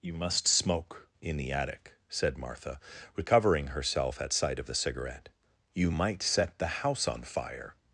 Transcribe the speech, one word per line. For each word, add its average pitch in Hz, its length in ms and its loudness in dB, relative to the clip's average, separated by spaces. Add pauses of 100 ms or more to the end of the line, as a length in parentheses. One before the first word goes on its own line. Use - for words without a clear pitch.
"You 85 120 -8
must 87 340 0
smoke - 600 0 (140)
in 80 160 -2
the 65 140 -4
attic," 69 420 -4 (160)
said 78 280 0
Martha, 62 420 -8 (360)
recovering 98 520 6
herself 65 520 -2
at 67 140 -4
sight 67 240 0
of - 80 -6
the 65 100 -8
cigarette. 64 540 -4 (440)
"You 90 180 4
might 90 320 0
set - 360 0
the 82 100 0
house 139 380 -2
on 60 160 -2
fire." 62 540 -6 (180)